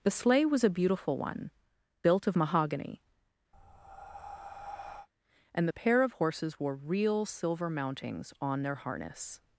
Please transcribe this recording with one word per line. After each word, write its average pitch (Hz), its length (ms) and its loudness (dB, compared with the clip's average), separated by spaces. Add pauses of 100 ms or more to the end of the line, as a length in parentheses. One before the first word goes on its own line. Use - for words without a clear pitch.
The 202 80 4
sleigh 262 340 4
was 294 180 4
a 226 60 6
beautiful 180 480 2
one, - 340 -6 (500)
built 175 240 6
of 180 120 2
mahogany, 156 680 2 (2500)
and 170 140 0
the 165 60 0
pair 240 300 2
of 262 100 0
horses 160 460 -2
wore 143 160 -2
real 208 520 0
silver 170 420 -4
mountings 135 720 -6
on 139 220 -2
their 139 140 -2
harness. - 680 -10 (160)